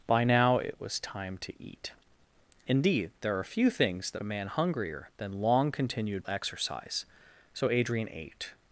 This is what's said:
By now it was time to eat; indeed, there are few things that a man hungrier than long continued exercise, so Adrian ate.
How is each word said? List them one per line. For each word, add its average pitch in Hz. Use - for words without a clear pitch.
By 117
now 123
it -
was -
time 95
to -
eat; -
indeed, 135
there 104
are 95
few 240
things 92
that -
a 104
man 101
hungrier 113
than 98
long 127
continued 107
exercise, -
so 123
Adrian 113
ate. -